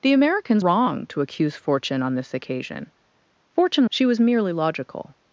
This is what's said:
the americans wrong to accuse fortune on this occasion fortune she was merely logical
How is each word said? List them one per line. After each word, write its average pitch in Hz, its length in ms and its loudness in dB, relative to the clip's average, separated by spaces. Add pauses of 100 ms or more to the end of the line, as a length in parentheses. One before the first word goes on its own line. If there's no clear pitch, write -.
the 269 120 2
americans 277 520 2
wrong 180 480 0
to - 140 -8
accuse 147 340 -2
fortune 135 480 -2
on 131 140 -2
this 127 180 -8
occasion - 560 -10 (640)
fortune 339 360 2
she - 160 0
was 240 140 2
merely 233 320 2
logical 160 640 -4 (180)